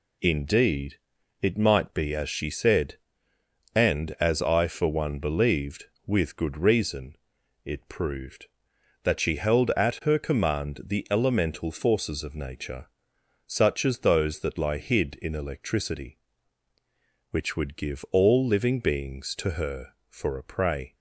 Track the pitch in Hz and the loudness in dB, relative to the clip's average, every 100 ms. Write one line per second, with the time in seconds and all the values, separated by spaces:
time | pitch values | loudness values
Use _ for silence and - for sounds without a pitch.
0 | _ _ 90 76 71 110 123 69 69 - | _ _ 0 0 2 2 4 0 -6 -12
1 | _ _ _ _ 98 98 107 104 - - | _ _ _ _ -2 2 4 4 2 -4
2 | 76 76 71 - 76 - 117 98 71 - | -2 -2 -4 -6 -6 0 2 4 0 -10
3 | _ _ _ _ _ _ _ 113 117 73 | _ _ _ _ _ _ _ 2 2 2
4 | 80 - 82 78 - 82 85 - 85 78 | -4 0 0 2 2 2 2 0 -2 0
5 | 76 71 76 80 120 82 69 - - _ | -2 -4 -4 0 2 0 -4 -10 -20 _
6 | - 101 80 - 78 71 95 117 101 69 | -2 0 0 -2 -4 2 2 4 0 -6
7 | 65 - _ _ _ _ 69 71 _ - | -12 -18 _ _ _ _ -8 -8 _ -6
8 | 82 69 67 - - _ _ _ _ _ | -4 -4 -10 -14 -20 _ _ _ _ _
9 | - 80 - 73 104 120 120 - 110 - | -2 0 -2 -2 2 2 2 2 0 0
10 | 156 151 - 135 82 73 73 71 - 101 | 0 0 0 0 2 0 -4 -8 -4 -4
11 | - 107 131 117 82 - 82 - 123 107 | 0 0 2 2 0 -2 -8 0 2 2
12 | - 73 76 73 67 64 - 64 - _ | 0 -6 -8 -8 -10 -10 -10 -10 -12 _
13 | _ _ _ _ _ - 107 - 135 120 | _ _ _ _ _ 2 2 4 -2 2
14 | 101 82 78 76 80 - 76 73 - 117 | 4 4 2 -2 -4 -2 -2 -2 0 0
15 | 73 - 82 78 69 67 - 110 - 71 | 0 -4 -6 -6 -6 -10 -4 -2 -2 -8
16 | 64 _ _ _ _ _ _ _ _ _ | -8 _ _ _ _ _ _ _ _ _
17 | _ _ _ 82 - - 73 - 73 69 | _ _ _ -4 -2 -4 -4 -4 -6 -6
18 | - 92 98 127 131 101 123 127 92 71 | 0 6 6 6 4 2 2 0 0 0
19 | 69 67 - - 101 80 73 67 62 _ | -4 -10 -10 -6 -6 -4 -4 -6 -12 _
20 | _ - 76 67 - - 92 73 64 _ | _ -8 -6 -6 -8 -2 -2 -2 -8 _